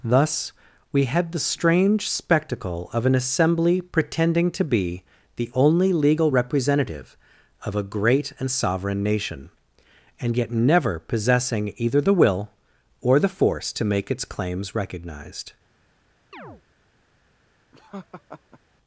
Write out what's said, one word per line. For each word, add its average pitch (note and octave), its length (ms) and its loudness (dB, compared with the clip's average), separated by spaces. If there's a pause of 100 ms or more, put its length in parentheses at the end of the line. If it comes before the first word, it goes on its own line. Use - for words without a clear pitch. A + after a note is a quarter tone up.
Thus B2+ 480 0 (400)
we C#3 140 2
had E3 260 -2
the E3+ 80 -6
strange F#3 680 2
spectacle - 840 -4
of A#2 140 -2
an C3 100 4
Assembly E3 680 2
pretending E3+ 680 0
to - 120 -4
be F#2+ 400 -2 (340)
the A#2+ 160 -4
only E3+ 400 4
legal D#3 380 2
representative B2+ 840 0 (500)
of G2 100 -4
a G#2 80 0
great A2 560 0
and C3 100 -4
sovereign G2 540 -2
nation, F#2 460 -4 (720)
and A#2 160 -2
yet A#2 160 -2
never A#2+ 480 2
possessing A2+ 800 -2
either A#2 240 0
the G3 120 2
will G#2+ 360 2 (520)
or C3 180 4
the F#3+ 80 2
force F#2+ 460 0
to - 100 -4
make G2+ 260 0
its - 160 -4
claims F#2 480 -8
recognized. E2+ 800 -8 (3250)